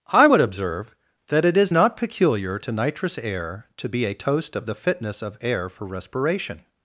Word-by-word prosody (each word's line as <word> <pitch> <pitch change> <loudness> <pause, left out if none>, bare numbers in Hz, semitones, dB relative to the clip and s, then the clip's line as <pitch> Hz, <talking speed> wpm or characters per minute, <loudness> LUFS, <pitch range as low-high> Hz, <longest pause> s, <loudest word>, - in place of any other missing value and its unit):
I 295 - +9
would 270 -5 +8
observe, 100 +1 -3 0.3
that 155 +3 +2
it 175 +2 +4
is 200 -3 +5
not 175 +8 +5
peculiar 155 - 0
to 130 - -8
nitrous 150 - -2
air 95 +1 -7
to - - -5
be 120 0 -2
a 100 -3 -2
toast 145 +9 -2
of - - -6
the - - -4
fitness 115 - -3
of 105 -3 -8
air 120 -6 -2
for 95 +3 -12
respiration. 130 - -4
120 Hz, 195 wpm, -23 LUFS, -, 0.3 s, I